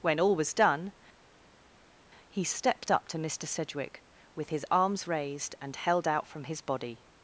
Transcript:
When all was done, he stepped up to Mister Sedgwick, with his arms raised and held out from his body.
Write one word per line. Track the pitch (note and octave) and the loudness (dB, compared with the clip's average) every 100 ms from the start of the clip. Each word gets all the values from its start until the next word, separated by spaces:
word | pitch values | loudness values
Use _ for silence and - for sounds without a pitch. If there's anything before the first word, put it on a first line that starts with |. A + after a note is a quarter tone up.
When | E3+ D3+ | 2 4
all | F#3+ | 4
was | F3 D3+ | 4 0
done, | - G3+ D3 F#3+ - - - - - - - - - - - - - - | 4 4 4 -4 -12 -20 -20 -20 -20 -20 -20 -20 -20 -20 -20 -20 -20 -8
he | G3+ | -4
stepped | E3+ - B3+ - - | -4 0 0 0 0
up | F3+ - | 0 0
to | E3 | -6
Mister | D#3+ - - | -4 -6 -6
Sedgwick, | - D#3 D3 - - - - - - | -6 -4 -6 -8 -10 -20 -20 -14 -10
with | D3+ | -4
his | D#3 - | -4 2
arms | F3+ F#3+ G3+ F3 | 4 4 0 -2
raised | D#3+ C#3+ C#3+ - - | -2 -2 -6 -10 -10
and | C#3 | -10
held | C3 - F3 E3 | -2 2 2 2
out | D3+ - | 0 -4
from | D#3 | -12
his | C#3+ D#3+ | -8 -8
body. | - C3 B2 A2+ - _ | -4 -4 -4 -12 -20 _